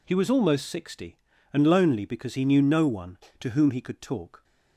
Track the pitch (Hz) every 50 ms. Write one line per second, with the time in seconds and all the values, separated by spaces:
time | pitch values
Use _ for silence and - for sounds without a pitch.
0 | _ - 180 185 190 208 254 277 220 165 147 139 - - - 127 _ - - -
1 | 90 85 - _ _ _ _ _ _ _ - 139 147 156 175 190 185 165 123 104
2 | 101 - 117 - - 123 - 131 131 135 139 143 139 139 160 160 160 143 113 95
3 | 87 90 92 _ - - _ _ - 127 104 143 151 143 120 127 - - 110 _
4 | - - 135 101 82 - - - _ _ _ _ _ _ _